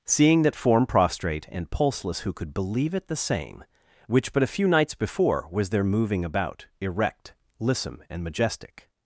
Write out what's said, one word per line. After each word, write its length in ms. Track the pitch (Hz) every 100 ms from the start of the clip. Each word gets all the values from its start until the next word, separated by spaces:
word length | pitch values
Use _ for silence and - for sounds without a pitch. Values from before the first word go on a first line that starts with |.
Seeing 360 | - - 151 165
that 140 | 151
form 300 | - 127 113
prostrate 600 | 127 107 90 - 87 78 -
and 180 | 90 82
pulseless, 520 | - 147 - 95 82
who 120 | 104
could 200 | - 80
believe 420 | 73 95 113 156
it 120 | 185 _
the 80 |
same, 480 | 156 - 95 67 50 - _ _ _ -
which 260 | 123 -
but 100 | 139
a 40 | 131
few 200 | - 196
nights 280 | 165 151
before 520 | - 101 - 175 73 78
was 180 | 92 95
there 140 | 104
moving 420 | 98 104 110 98
about, 420 | 85 95 90 - - _
erect, 520 | 95 90 107 _ - _ _ _
lissome, 440 | 113 127 - 60 -
and 140 | 85
majestic? 680 | 82 - 113 - - - _ _